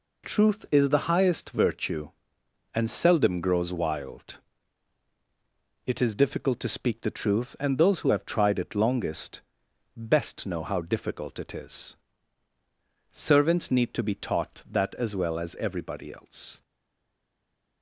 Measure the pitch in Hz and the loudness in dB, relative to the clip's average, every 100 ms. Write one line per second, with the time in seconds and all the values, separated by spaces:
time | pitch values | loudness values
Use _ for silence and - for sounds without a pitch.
0 | _ _ - - 214 208 - 147 139 139 | _ _ -4 4 4 2 2 4 4 2
1 | - 170 190 165 - 117 95 - - 80 | 2 2 2 0 -4 2 2 2 -4 -4
2 | 78 _ _ _ _ _ _ 117 113 - | -6 _ _ _ _ _ _ -4 -2 4
3 | 175 170 113 90 90 90 87 87 82 78 | 4 6 4 2 0 0 0 -2 -2 -2
4 | 67 62 - - _ _ _ _ _ _ | -6 -12 -18 -20 _ _ _ _ _ _
5 | _ _ _ _ _ _ _ _ - 123 | _ _ _ _ _ _ _ _ -6 0
6 | 120 104 139 - - 123 113 - 123 107 | 0 2 0 2 -2 -2 -4 -2 -4 -2
7 | 107 - 107 101 120 - 139 131 180 190 | -6 -2 0 0 -2 -4 -2 2 2 4
8 | 143 101 - - 104 95 85 101 113 131 | 2 0 0 0 2 2 -2 0 2 0
9 | 85 80 - - _ _ _ _ _ - | -2 -4 -8 -10 _ _ _ _ _ -14
10 | 113 151 - - 101 85 80 95 85 107 | 0 0 0 -8 -4 -4 -2 -4 -2 -2
11 | - - 73 - 78 80 69 - - - | -2 -6 -8 -8 -8 -8 -8 -10 -10 -14
12 | _ _ _ _ _ _ _ _ _ _ | _ _ _ _ _ _ _ _ _ _
13 | _ - - 147 147 175 - 127 120 - | _ -10 4 4 6 0 2 0 2 -2
14 | 104 98 - 90 80 - - 107 95 - | -2 -4 -2 -2 -2 -10 -4 -2 -2 -2
15 | 117 101 85 82 85 - 107 90 80 76 | -4 -2 -2 -2 -6 -4 -4 -4 -6 -10
16 | 73 60 - - - - _ _ _ _ | -10 -16 -16 -12 -12 -14 _ _ _ _
17 | _ _ _ _ _ _ _ _ | _ _ _ _ _ _ _ _